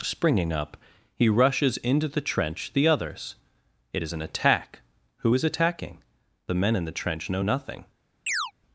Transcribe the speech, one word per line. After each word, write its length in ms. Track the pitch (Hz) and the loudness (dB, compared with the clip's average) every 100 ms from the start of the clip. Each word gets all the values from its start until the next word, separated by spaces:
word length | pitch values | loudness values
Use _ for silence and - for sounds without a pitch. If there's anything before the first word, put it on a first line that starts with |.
Springing 480 | - - 165 110 82 | -8 0 2 4 2
up, 260 | 78 73 - - _ _ | -2 -4 -10 -20 _ _
he 160 | _ 113 | _ 4
rushes 480 | 107 131 131 139 - | 6 4 4 0 0
into 300 | 120 143 151 | 0 0 0
the 140 | - | -4
trench 520 | - - 78 - - | -2 -2 -2 -4 -4
the 140 | 139 156 | 0 2
others. 480 | 143 80 - - - _ _ _ _ _ | 2 -2 -8 -14 -14 _ _ _ _ _
It 100 | - | -4
is 120 | 78 | -4
an 100 | 82 | -4
attack. 580 | 80 - 143 110 - - _ _ _ _ | -6 0 2 2 -2 -20 _ _ _ _
Who 160 | 117 | 2
is 100 | 127 | 2
attacking? 600 | 156 - 170 175 - - _ _ _ _ - | 0 0 -2 -2 -12 -12 _ _ _ _ -4
The 80 | |
men 200 | 90 101 | 0 2
in 100 | 110 | 0
the 60 | 80 | -2
trench 380 | 80 95 80 - | -4 -4 -4 -4
know 140 | 95 | -2
nothing. 440 | 95 135 - - - _ _ _ - 1077 988 _ _ | 0 -2 -4 -14 -16 _ _ _ -8 -6 -6 _ _